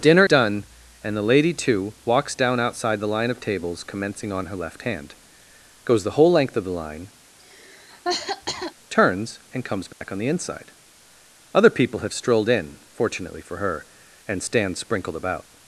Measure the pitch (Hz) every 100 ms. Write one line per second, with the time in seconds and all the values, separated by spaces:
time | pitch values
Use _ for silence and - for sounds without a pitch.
0 | 147 175 196 147 110 104 98 - - -
1 | 110 107 104 139 160 - - 104 98 -
2 | - 123 - - 123 123 120 - 117 107
3 | 107 107 117 120 - 95 87 85 - 101
4 | 98 104 107 95 90 98 80 - 123 90
5 | 69 - - _ - - - _ - 113
6 | 98 107 165 170 131 117 95 90 78 78
7 | 98 - - - - - - - - -
8 | 349 359 - - - - 349 - - -
9 | 175 92 113 - - 127 - 104 85 -
10 | - 98 120 175 - 73 - - _ _
11 | _ _ _ _ _ 180 214 - 123 101
12 | 101 - - 113 107 120 76 71 - -
13 | 110 - 85 80 - 87 98 78 - -
14 | - - - 95 - 120 98 85 - 107
15 | 90 80 92 80 - -